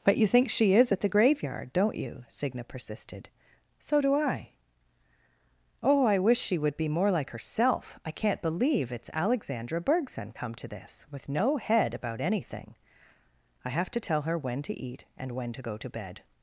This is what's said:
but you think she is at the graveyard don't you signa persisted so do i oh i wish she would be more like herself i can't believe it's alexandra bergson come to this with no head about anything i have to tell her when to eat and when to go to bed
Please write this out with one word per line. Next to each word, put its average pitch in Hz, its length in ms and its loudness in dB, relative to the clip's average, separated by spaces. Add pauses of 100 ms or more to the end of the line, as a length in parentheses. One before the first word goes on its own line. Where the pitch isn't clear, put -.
but 202 140 4
you 214 80 6
think 247 240 4
she 202 240 4
is 240 180 6
at 196 100 2
the 202 80 0
graveyard 165 640 2
don't 202 220 2
you 127 320 -6
signa 127 360 -2
persisted - 680 -8 (480)
so - 240 2
do 277 140 2
i 247 380 -2 (1300)
oh 277 220 6
i 208 120 4
wish 214 240 4
she - 160 0
would 147 180 0
be 156 140 -2
more 180 220 2
like 156 180 0
herself - 720 0
i - 60 -6
can't - 320 -2
believe 170 500 0
it's - 220 -8
alexandra 156 640 -2
bergson 175 540 -2
come 113 240 -6
to - 140 -8
this - 420 -10
with 143 160 -10
no 196 300 0
head 190 360 2
about 113 280 -6
anything - 540 -4 (880)
i 127 60 -4
have 165 200 -2
to 233 80 0
tell 151 220 0
her 165 160 -2
when 131 260 -2
to - 100 -4
eat 123 300 -8 (140)
and 131 160 -6
when 120 180 -4
to 117 100 -8
go 117 140 -4
to 117 140 -8
bed 98 320 -10 (220)